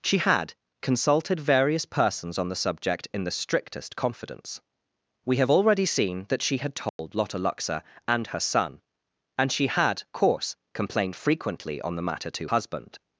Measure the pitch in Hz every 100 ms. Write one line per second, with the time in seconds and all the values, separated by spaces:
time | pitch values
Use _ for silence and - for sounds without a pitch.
0 | - 196 196 120 80 - _ _ - 123
1 | - 151 - 175 147 135 139 160 - -
2 | 110 - 85 85 90 92 95 85 95 87
3 | - 104 87 - - 165 - 73 - -
4 | 123 117 - - - - _ _ _ _
5 | _ _ - 127 127 160 214 196 185 -
6 | 98 90 98 131 - 135 139 - 107 -
7 | 82 104 101 95 92 - - 80 - -
8 | - 117 110 82 - 123 82 - _ _
9 | _ _ _ - 135 - 135 - 143 104
10 | - - 190 80 - - _ - 104 113
11 | 95 90 - 160 - 85 - 76 85 85
12 | 87 78 85 - 80 113 - 73 58 -
13 | _